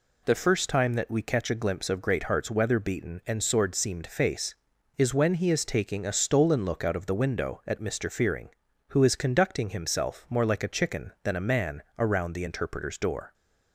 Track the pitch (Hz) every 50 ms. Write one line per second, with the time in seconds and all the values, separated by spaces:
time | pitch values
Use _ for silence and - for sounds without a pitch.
0 | _ _ _ _ _ - 120 - - 180 190 - - - - 139 127 123 120 117
1 | - - 113 113 - - - 117 - - 120 117 117 101 92 - - - 95 90
2 | - 107 98 80 - - 104 78 - - 117 107 110 113 123 113 101 98 95 82
3 | 73 80 85 92 _ - 113 107 - - - 113 104 92 - - - 110 90 85
4 | 80 - - - 143 92 69 - - - - _ _ _ _ _ _ _ _ -
5 | 135 123 135 139 147 170 185 160 180 175 165 147 - - - 117 98 - 101 101
6 | 95 98 - - - - 147 139 151 170 160 123 98 90 - - - 85 85 90
7 | 95 - 95 101 127 139 123 90 71 65 60 - _ - - - 110 98 - -
8 | - 85 - - 123 101 78 60 58 - _ _ _ _ _ _ _ _ - 139
9 | 135 127 - - - 131 127 175 190 - - - 117 98 98 98 82 - - 85
10 | 67 64 - - - _ 123 120 117 110 107 - - 98 - - 175 - - 80
11 | 60 - - _ _ 110 92 87 92 110 131 123 95 78 73 73 - _ _ -
12 | 113 107 104 92 87 85 82 87 87 85 - - 85 - - - - 71 - -
13 | - 90 73 58 - - _ _ _ _ _ _ _ _